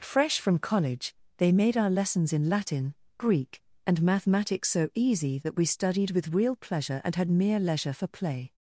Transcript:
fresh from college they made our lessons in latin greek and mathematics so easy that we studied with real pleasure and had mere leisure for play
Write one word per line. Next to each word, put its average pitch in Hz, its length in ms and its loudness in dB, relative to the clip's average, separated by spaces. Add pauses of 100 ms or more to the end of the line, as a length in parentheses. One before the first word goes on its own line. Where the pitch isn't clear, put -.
fresh - 400 0
from 180 180 2
college 147 540 -2 (240)
they 175 160 4
made 220 240 4
our 214 120 2
lessons 185 440 0
in 151 160 0
latin 147 460 -2 (220)
greek 190 440 0 (260)
and 170 140 2
mathematics 190 680 0
so 160 260 0
easy 170 460 0
that 156 160 -6
we 170 80 2
studied 185 480 0
with 170 220 -2
real 233 220 0
pleasure 139 480 -4
and 175 120 -2
had 175 140 0
mere 196 300 2
leisure 160 340 -2
for 185 140 -6
play 135 440 -6 (160)